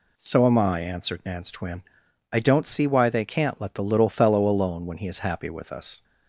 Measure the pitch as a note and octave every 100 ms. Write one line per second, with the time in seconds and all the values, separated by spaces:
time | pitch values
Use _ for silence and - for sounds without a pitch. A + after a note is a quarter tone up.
0 | _ _ - C3+ B2 A#2 G2+ E2+ E2+ F2
1 | - E2+ G2 F2 F2 - F#2 F2 - _
2 | _ _ _ A#2 B2 C3 - - D3 C3+
3 | A#2+ A#2 G#2+ - D3 - G2+ - G2+ G#2+
4 | A2+ - A2+ G#2 G#2 G2+ F#2 E2+ F2 E2
5 | F2+ - G2 E2+ E2 D#2+ D2 C2+ - -
6 | _ _